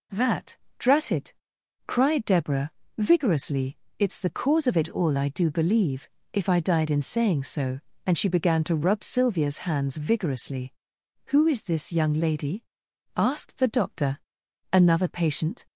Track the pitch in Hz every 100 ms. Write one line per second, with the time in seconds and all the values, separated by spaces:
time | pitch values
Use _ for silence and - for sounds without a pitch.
0 | _ 190 247 190 - - - _ 247 294
1 | - 151 - _ _ _ _ _ - -
2 | 269 311 - 180 156 139 143 - - -
3 | 208 330 247 151 - 139 131 - - _
4 | 202 - 175 - 269 320 269 170 - -
5 | 170 139 139 - 165 156 165 226 175 135
6 | - _ _ 202 190 175 165 165 156 147
7 | 139 233 233 147 139 - 131 131 - -
8 | - 170 190 170 170 160 156 160 165 208
9 | - 254 254 175 147 143 180 147 139 151
10 | 151 226 156 131 - 131 127 _ _ _
11 | _ _ - 285 320 254 - 160 - 165
12 | 156 151 160 156 143 208 _ _ _ _
13 | _ - 214 294 - - 254 254 190 -
14 | 139 139 _ _ _ _ _ 190 175 165
15 | 180 - 165 - 156 - -